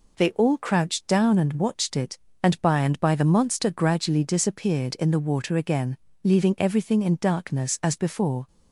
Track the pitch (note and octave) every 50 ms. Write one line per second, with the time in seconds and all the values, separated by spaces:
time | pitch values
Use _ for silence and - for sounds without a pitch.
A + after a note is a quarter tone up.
0 | _ _ _ - F3+ E3+ - - A3 B3+ D4 - - - G3+ F3+ D#3+ E3+ - -
1 | _ - F#3 G3 A3 A#3 A3 F#3 D#3 D3 D3+ D3 F#3 A#3+ - - - - - C#3+
2 | B2+ - - _ _ - - _ - F#3 E3+ - - E3+ D#3 D3 C#3 C#3 D3 -
3 | - D#3+ D#3 D3 D3 D#3 E3+ G#3+ C4 A#3+ - - - G#3+ E3 - E3 D#3+ E3+ E3+
4 | - - D#3 D3+ D3 C#3+ F3+ F3 - G3+ F#3+ - - G#3 E3+ C#3 B2+ B2+ - -
5 | D#3+ D#3+ D#3+ D#3+ D3 D3+ D3 C#3 B2+ - E3+ E3 D#3 - D#3+ C#3 B2+ B2+ C3+ _
6 | - - - _ - F#3+ F#3+ F#3+ E3+ F#3 G3 - F#3+ F#3+ G3 A3 - - A3 G#3+
7 | G3+ F3+ F3 - - F#3+ F3 F3 F3+ - - C3+ C3 B2+ - - - E3+ D3+ _
8 | F#3 E3 - - G#3 D3+ C3 B2+ C3+ _ _ _ _ _